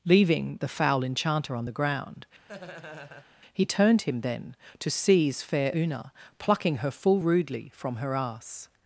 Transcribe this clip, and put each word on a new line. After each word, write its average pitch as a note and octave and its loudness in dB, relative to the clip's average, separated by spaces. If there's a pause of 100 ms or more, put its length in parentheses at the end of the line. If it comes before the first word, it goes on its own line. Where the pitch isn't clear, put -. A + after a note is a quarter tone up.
Leaving E3 4
the C#3+ -4
foul C#3 0
enchanter C#3 -2
on A#2 -6
the A#2 -8
ground, C#3 -6 (1300)
he F#3+ 2
turned G#3+ 4
him B2 -2
then A#2+ -6 (240)
to D#3 -4
seize D#3 4
fair C#3 0
Una, D#3 -4 (260)
plucking F#3+ 2
her C3+ -2
full F#3+ 2
rudely E3 0
from B2 -6
her C3+ -4
ass. B2 -8 (160)